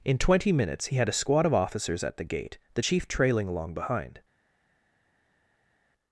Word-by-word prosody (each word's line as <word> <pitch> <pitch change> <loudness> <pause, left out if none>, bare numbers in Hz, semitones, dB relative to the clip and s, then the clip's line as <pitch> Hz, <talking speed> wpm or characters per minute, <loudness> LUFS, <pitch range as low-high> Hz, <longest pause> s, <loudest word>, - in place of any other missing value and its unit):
In 135 0 +2
twenty 185 - +4
minutes 145 -9 0
he 135 - -4
had 120 -4 +2
a - - -3
squad 155 +4 +3
of 170 - +2
officers 90 -2 -1
at - - -5
the - - -6
gate, - - -7 0.2
the 120 - -1
chief 180 +10 +1
trailing 120 -7 +2
along 85 -2 -6
behind. 60 - -5
125 Hz, 165 wpm, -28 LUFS, 95-155 Hz, 0.2 s, twenty